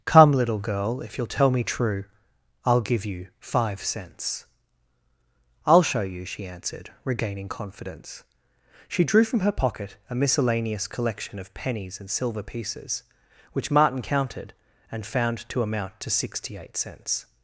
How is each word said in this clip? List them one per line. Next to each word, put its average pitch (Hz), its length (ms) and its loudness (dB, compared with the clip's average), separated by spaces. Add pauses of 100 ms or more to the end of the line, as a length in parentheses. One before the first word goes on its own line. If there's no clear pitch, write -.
"Come, 156 260 10
little 120 260 2
girl, 101 440 -2
if - 180 -8
you'll 120 80 -2
tell 139 240 4
me 127 120 0
true, 104 420 -2 (600)
I'll 123 160 4
give 110 240 -2
you 92 220 -6 (120)
five 110 440 -2
cents." - 640 -8 (1160)
"I'll 170 200 8
show - 180 0
you," 92 240 -6
she 98 220 -8
answered, - 440 -10 (120)
regaining 101 440 -2
confidence. 92 760 -10 (640)
She - 160 2
drew 208 200 6
from 226 180 0
her 202 100 2
pocket - 460 -2 (120)
a 123 60 -4
miscellaneous 117 720 0
collection 117 500 -4
of 95 160 -10
pennies 104 460 -6
and 98 100 -12
silver 113 320 -2
pieces, - 600 -8 (500)
which - 180 -2
Martin 143 300 4
counted, - 540 -2 (360)
and 110 160 -6
found 117 440 -2
to 123 120 -2
amount 107 380 -4
to 110 100 -8
sixty - 460 -6
eight - 220 -12
cents. - 480 -8 (180)